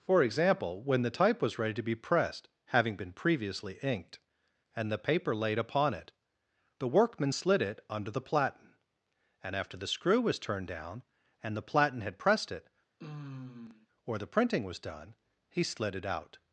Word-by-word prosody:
For 185 -1 +6
example, 140 - +2
when 130 -1 +2
the 120 - 0
type 195 - +4
was - - 0
ready 110 -1 0
to 120 - -4
be 115 +1 -1
pressed, 115 - 0 0.2
having 115 -3 +3
been 95 -2 -10
previously 100 - -1
inked, 120 -11 -4 0.6
and 110 -1 -3
the 105 - 0
paper 150 +7 +1
laid 110 0 0
upon 140 +5 +2
it, - - -12 0.7
the 130 - -2
workman 190 - +4
slid 190 +8 +3
it 100 +3 -3
under 105 -2 -5
the - - -3
platen; - - -1 0.7
and - - -5
after - - -5
the - - -9
screw 210 +8 +3
was 215 - +1
turned 95 -4 -5
down, 85 +7 -9 0.4
and 110 -2 -5
the 110 - -7
platen 145 -5 +3
had 100 -2 -7
pressed 210 +2 +3
it, - - -10 1.4
or 115 -3 -3
the 105 - -8
printing 235 +3 +2
was - - -9
done, - - -12 0.4
he 175 - 0
slid 105 - -3
it 95 - -7
out. - - -6
115 Hz, 180 wpm, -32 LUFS, 105-160 Hz, 1.4 s, For